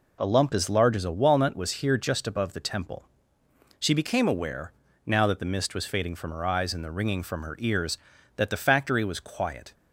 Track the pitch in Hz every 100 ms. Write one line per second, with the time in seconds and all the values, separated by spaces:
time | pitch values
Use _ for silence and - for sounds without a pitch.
0 | _ - 101 120 143 98 87 104 120 110
1 | 90 87 143 143 135 - 90 - 139 131
2 | - 123 113 104 95 - - 104 85 -
3 | _ _ _ _ _ _ _ _ - 156
4 | 156 254 220 95 82 65 78 _ _ _
5 | - 107 107 95 90 95 - 98 - 101
6 | 87 85 82 80 87 92 92 87 80 85
7 | 107 95 87 85 78 - 113 101 85 -
8 | _ - _ - 107 - - 135 139 123
9 | 104 85 - - 90 64 - _ _